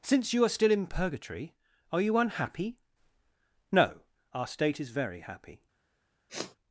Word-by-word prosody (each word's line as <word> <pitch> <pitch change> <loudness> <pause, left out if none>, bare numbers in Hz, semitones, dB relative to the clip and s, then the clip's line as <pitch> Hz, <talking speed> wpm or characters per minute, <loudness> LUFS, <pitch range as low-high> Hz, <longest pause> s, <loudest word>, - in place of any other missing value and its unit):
"Since 255 -3 +3
you 240 0 +5
are 230 - +6
still 220 0 +4
in 200 -3 +3
purgatory, 170 -3 -6 0.4
are 170 +2 +2
you 220 +3 +3
unhappy?" 235 -1 -1 0.9
"No, - - +5 0.3
our - - -5
state 150 -1 -1
is 145 -5 -6
very 115 -10 -4
happy. - - -15
195 Hz, 135 wpm, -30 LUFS, 155-230 Hz, 0.9 s, are